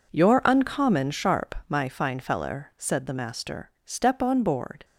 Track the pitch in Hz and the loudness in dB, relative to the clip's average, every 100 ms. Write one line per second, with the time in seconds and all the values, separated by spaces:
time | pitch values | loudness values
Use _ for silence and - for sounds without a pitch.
0 | _ - 185 262 - 269 262 - 277 160 | _ 4 6 6 4 2 2 0 2 2
1 | 135 - 202 156 - - - 147 131 - | 0 -2 0 0 -2 -10 -4 -4 -4 -4
2 | 147 131 - 107 71 139 143 _ - 143 | -4 -4 -4 -4 -4 -8 -12 _ -4 -4
3 | 131 131 120 - - - - _ - - | -4 -8 -8 -10 -10 -12 -14 _ -14 0
4 | 240 262 254 262 202 135 - - - | 0 2 0 2 0 -2 -6 -14 -20